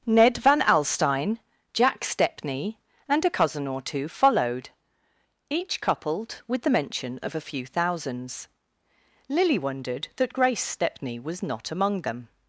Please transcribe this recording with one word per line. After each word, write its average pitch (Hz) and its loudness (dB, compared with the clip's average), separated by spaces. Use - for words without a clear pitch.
Ned 226 6
Van 294 4
Alstyne, 151 2
Jack 247 2
Stepney, 156 -2
and 302 2
a 349 2
cousin 151 0
or 135 -4
two 143 -4
followed, 131 2
each 349 -4
coupled - -4
with 240 -4
the 302 2
mention 131 -2
of - -8
a 160 -2
few 131 -8
thousands: 147 -4
Lily 320 2
wondered 135 -4
that 247 -2
Grace 254 2
Stepney - -4
was 151 -8
not 131 -4
among 196 0
them. 120 -6